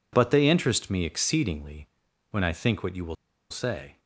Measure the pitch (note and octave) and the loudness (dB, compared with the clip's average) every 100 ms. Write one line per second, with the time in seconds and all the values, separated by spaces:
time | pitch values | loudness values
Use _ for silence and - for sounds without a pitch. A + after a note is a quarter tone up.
0 | _ B2 A#2 D3 C#3+ E3+ C3 G#2 - F#2+ | _ 2 4 4 6 4 2 -2 -2 -2
1 | E2 - - D#3+ A#2 D2+ D2 D2+ - _ | -2 -4 -2 0 0 -4 -10 -16 -18 _
2 | _ _ _ G#2 F2 E2 B2 G#2+ F#2 F#2 | _ _ _ -2 -2 0 -2 0 -4 -6
3 | E2+ D#2+ _ _ _ - B2 E2 C#2+ _ | -8 -10 _ _ _ -6 -6 -6 -10 _